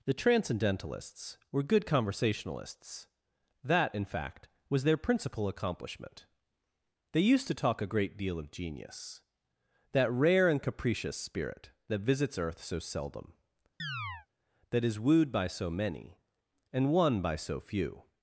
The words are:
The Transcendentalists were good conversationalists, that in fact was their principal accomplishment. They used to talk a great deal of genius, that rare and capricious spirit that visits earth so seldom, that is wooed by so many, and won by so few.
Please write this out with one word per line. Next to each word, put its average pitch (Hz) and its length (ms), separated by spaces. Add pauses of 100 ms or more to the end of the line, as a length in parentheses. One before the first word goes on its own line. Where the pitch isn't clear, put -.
The 135 100
Transcendentalists 104 1200 (140)
were 139 100
good 180 240
conversationalists, 101 1200 (580)
that 151 320
in 101 120
fact 73 420 (220)
was 135 160
their 156 120
principal 117 520
accomplishment. - 760 (840)
They 208 240
used - 140
to 156 60
talk 123 260
a 101 120
great 101 240
deal 92 220
of 73 140
genius, - 720 (680)
that 131 180
rare 170 380
and 147 160
capricious - 540
spirit - 540 (180)
that 107 100
visits 135 400
earth 82 240
so 85 160
seldom, - 540 (1400)
that 120 140
is 110 160
wooed 147 320
by 95 160
so 90 240
many, 85 480 (520)
and 135 200
won 156 280
by 85 140
so 76 260
few. 78 440 (180)